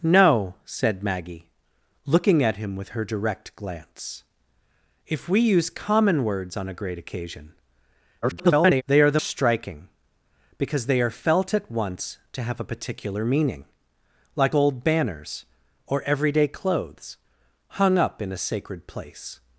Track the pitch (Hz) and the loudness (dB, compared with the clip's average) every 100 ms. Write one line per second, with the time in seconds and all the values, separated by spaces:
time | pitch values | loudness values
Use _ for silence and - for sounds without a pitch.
0 | 165 185 185 120 95 - - - 117 95 | 4 6 6 6 0 -10 -16 -2 0 0
1 | 101 92 85 82 _ _ _ _ _ _ | -4 -4 -8 -14 _ _ _ _ _ _
2 | 139 165 202 165 120 104 104 95 98 113 | 0 2 4 4 2 -2 -6 -6 -8 -6
3 | 107 107 110 98 - - 101 85 78 - | -4 -2 -4 -6 -12 -12 -10 -10 -14 -16
4 | - - _ _ _ _ _ _ _ _ | -14 -16 _ _ _ _ _ _ _ _
5 | _ 156 - 208 233 185 160 - - 214 | _ -8 0 2 4 2 2 -8 0 2
6 | 214 156 113 98 92 104 95 92 98 87 | 4 2 0 -2 -4 -6 -6 -6 -6 -6
7 | - 95 85 76 78 _ _ _ _ _ | -8 -8 -8 -12 -16 _ _ _ _ _
8 | _ _ - 170 175 147 135 131 131 143 | _ _ -4 0 2 4 4 2 4 4
9 | 147 143 - - 127 117 - 78 90 _ | 6 4 -2 0 2 2 -4 -12 -18 _
10 | _ _ _ _ _ _ 131 143 120 127 | _ _ _ _ _ _ -4 -2 0 0
11 | 120 - 165 170 185 214 - 113 101 92 | 0 0 2 2 2 -2 -2 -4 -4 -6
12 | - - _ - 117 117 107 117 - - | -10 -14 _ -8 -6 -6 -6 -8 -8 -8
13 | 107 101 113 139 147 71 - _ _ _ | -6 -4 0 2 0 -4 -16 _ _ _
14 | _ _ _ - 139 151 143 127 156 160 | _ _ _ 0 2 4 2 2 0 0
15 | 127 76 76 - - _ _ _ - 139 | 0 -4 -12 -14 -16 _ _ _ -6 -4
16 | - 143 147 147 143 - 190 160 80 - | -2 0 2 2 0 0 -2 -2 -4 -12
17 | - - _ _ _ _ _ - 196 185 | -18 -20 _ _ _ _ _ 0 4 4
18 | 139 - 98 92 - 107 - 90 - 110 | 2 -2 -6 -6 -4 -6 -6 -12 -10 -12
19 | 76 - - - _ | -12 -16 -18 -18 _